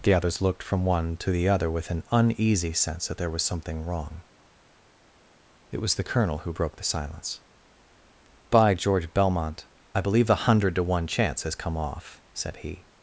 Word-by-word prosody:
The 100 - +6
others 90 -1 +1
looked 95 -1 0
from 95 -2 -1
one 85 -2 0
to 95 - -2
the 90 0 +1
other 95 -4 +2
with 85 +2 -4
an 85 -2 -4
uneasy 110 -7 +3
sense 85 +1 +1
that - - -7
there 85 -2 -3
was 80 +1 -1
something 80 -2 -3
wrong. 80 -1 -7 1.5
It - - -5
was - - +2
the - - -3
Colonel 95 -12 0
who 85 - -7
broke 80 -2 -4
the - - -16
silence. 75 -3 -4 1.1
"By 110 -4 +7
George, 90 -3 0
Belmont, 90 -5 0 0.3
I - - +2
believe 110 +4 +3
the 110 +1 +3
hundred 105 -6 +4
to 90 - +3
one 90 -2 -1
chance - - 0
has - - -3
come 80 -1 -5
off!" 75 -3 -8
said - - -6
he. - - -12
90 Hz, 185 wpm, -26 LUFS, 80-100 Hz, 1.5 s, By